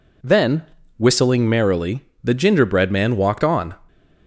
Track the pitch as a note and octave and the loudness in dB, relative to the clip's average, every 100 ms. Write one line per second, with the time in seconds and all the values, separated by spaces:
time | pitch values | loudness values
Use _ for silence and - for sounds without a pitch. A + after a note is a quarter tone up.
0 | _ _ B2+ G3+ B2 D#3 - - _ - | _ _ 0 0 2 -2 -6 -20 _ 0
1 | A#2 - B2+ B2+ A2+ A2+ G#2 F2 E2+ B2 | 0 2 0 2 0 2 0 0 -4 -8
2 | _ _ A#2+ B2 F#3 F#3 A2 F#2+ F#2 G2 | _ _ -4 0 0 2 2 2 0 0
3 | A2 A2+ F#2+ G#2+ D3+ D#3 F2 - _ _ | -2 0 -2 0 -2 -2 -6 -14 _ _
4 | _ _ | _ _